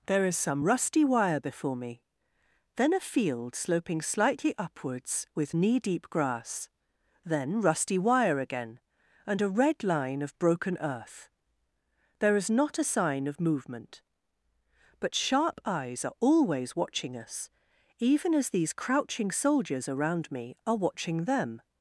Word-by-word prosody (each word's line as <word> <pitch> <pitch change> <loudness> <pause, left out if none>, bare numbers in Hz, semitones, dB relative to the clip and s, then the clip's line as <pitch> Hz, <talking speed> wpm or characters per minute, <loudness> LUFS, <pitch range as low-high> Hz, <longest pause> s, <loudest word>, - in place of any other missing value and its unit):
There 195 0 +3
is 180 -2 +1
some 140 -2 0
rusty 255 - +4
wire 210 - +3
before 140 -1 -5
me, 120 -1 -10 0.7
then 275 +9 +4
a 385 - +1
field 125 - -1
sloping 170 -1 -1
slightly 230 - +1
upwards 135 -6 -4
with 155 +1 -2
knee 210 +9 +4
deep 185 -9 -4
grass, 125 -8 -2 0.6
then 160 - -1
rusty 170 +3 +3
wire 225 - +4
again, 125 -3 -6 0.5
and 205 0 -1
a 205 - +3
red 260 +8 +2
line 145 -7 -1
of 145 -2 -7
broken 175 +1 +1
earth. 135 -9 -8 0.9
There 210 -1 +5
is 205 +1 0
not 285 +7 +2
a 315 - +1
sign 140 - +1
of 145 +3 -6
movement, 135 -8 -3 1.0
but - - -3
sharp 290 +5 +2
eyes 130 - -4
are - - -4
always 230 - +3
watching 145 -6 -3
us, 115 - -8 0.5
even 300 +8 +3
as 280 -4 +2
these 175 -3 0
crouching 250 -6 -1
soldiers 225 - +1
around 155 +3 -2
me 125 -2 -9
are 225 +1 +2
watching 165 -2 -2
them. 220 - -1
170 Hz, 145 wpm, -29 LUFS, 140-230 Hz, 1.0 s, There